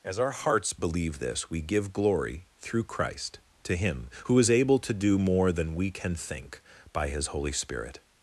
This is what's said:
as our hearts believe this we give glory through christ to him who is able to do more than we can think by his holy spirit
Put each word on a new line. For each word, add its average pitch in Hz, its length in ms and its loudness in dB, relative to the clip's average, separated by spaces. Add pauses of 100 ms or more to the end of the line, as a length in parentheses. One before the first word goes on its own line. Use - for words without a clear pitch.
as 95 140 -6
our 127 140 2
hearts 123 420 0
believe 82 460 -2
this 62 320 -4
we 82 100 -2
give 101 320 -2
glory 87 540 0 (100)
through - 280 -2
christ - 540 -6 (240)
to 95 120 0
him 78 340 -2 (160)
who 123 140 6
is 113 100 6
able 131 300 6
to 123 140 -4
do 98 260 4
more 92 320 4
than 80 240 -2
we 95 160 -2
can 90 240 -4
think - 460 -10 (320)
by 76 160 -2
his 71 180 -2
holy 73 240 -4
spirit 60 480 -8 (240)